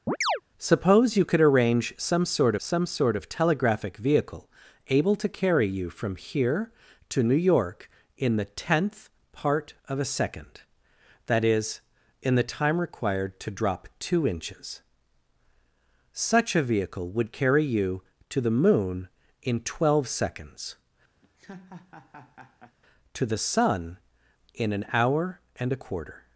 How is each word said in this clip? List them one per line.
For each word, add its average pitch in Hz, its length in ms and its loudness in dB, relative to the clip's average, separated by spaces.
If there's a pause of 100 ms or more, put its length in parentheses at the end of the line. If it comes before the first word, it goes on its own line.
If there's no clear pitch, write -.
(560)
Suppose 202 600 4
you 185 80 4
could 165 160 2
arrange 120 560 4
some 175 280 0
sort 123 320 2
some 175 280 -2
sort 123 300 0
of 101 140 -6
telegraphic 127 680 0
vehicle 123 520 -2 (400)
able 156 260 4
to 196 140 -4
carry 165 380 2
you 95 220 -4
from 98 260 -6
here 143 560 -2 (380)
to 131 140 0
New 120 140 4
York 160 520 0 (280)
in 117 200 0
the 101 80 -2
tenth - 640 -4 (240)
part 147 400 -2 (140)
of 135 120 -4
a 143 60 -2
second - 560 -8 (680)
that 113 160 2
is, 110 380 0 (400)
in 127 140 2
the 123 80 4
time 151 360 0
required 98 600 -4
to - 100 -8
drop 98 380 -4 (120)
two 165 280 0
inches - 540 -8 (1300)
such - 420 0
a 160 80 4
vehicle 98 460 -2
would 107 240 -4
carry 143 300 2
you 98 380 -2 (280)
to - 100 -2
the 117 120 0
moon 113 580 2 (340)
in 117 160 -2
twelve 147 480 0
seconds, - 680 -8 (2250)
to - 140 -2
the 110 100 -4
sun 95 640 -2 (560)
in 110 180 -2
an 101 200 -4
hour 147 480 0 (200)
and 127 140 -4
a - 20 -4
quarter. - 480 -10 (120)